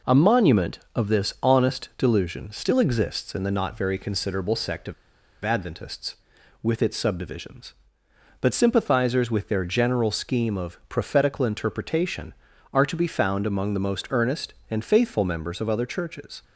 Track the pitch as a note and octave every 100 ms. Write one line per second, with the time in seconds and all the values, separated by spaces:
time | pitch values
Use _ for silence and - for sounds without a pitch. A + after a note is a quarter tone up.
0 | - C3 F3+ B3 F#3+ G#2+ E2+ - _ -
1 | G#2 G#2+ F#2+ - C3 C3 B2+ - - -
2 | B2+ A2 F2+ - G#2+ - - B3+ F#3 A#2
3 | G2 - - G2 F#2+ G2 F#2+ - F#2+ F#2+
4 | - G2 G2+ F#2+ F#2 A2+ - E2 - E2+
5 | _ _ _ _ G#2+ G2 F2 D#2+ - -
6 | - - _ _ _ _ A2+ A2+ A2 -
7 | A#2 F2+ F2 - - - - _ _ _
8 | _ _ _ _ C3 - A#3+ A3+ - C3
9 | B2+ B2+ A#2+ G#2+ - G2 F2+ G2+ A#2+ B2+
10 | A2 - - B2 A#2 G2 F2 - _ -
11 | - C#3+ C#3 C3+ A#2+ G#2 A2 - - D#3+
12 | F3 - D#2 - _ _ _ C3+ C#3 D#3+
13 | F3 - G2 G2 G2+ G2 G2+ G2 G2 G2
14 | - C3 A#2 D3+ - - - A2 - G#3+
15 | A#3+ - F#2 E2+ D#2+ F2 A2 A2 A#2+ -
16 | E3+ - - - _